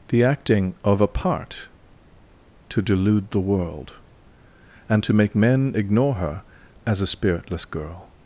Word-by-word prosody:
The 120 0 +4
acting 110 -8 +1
of 100 -1 +3
a 105 - +5
part - - -5 1.0
to - - 0
delude 100 +1 +1
the 100 - 0
world, 95 -5 -3 0.9
and 110 -1 +3
to 115 - +1
make 105 -1 +3
men 130 +5 +3
ignore 110 +6 +2
her 85 -6 -6 0.4
as 110 -4 0
a 95 - -1
spiritless 90 -2 -2
girl. 80 +4 -11
105 Hz, 140 wpm, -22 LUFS, 95-110 Hz, 1.0 s, a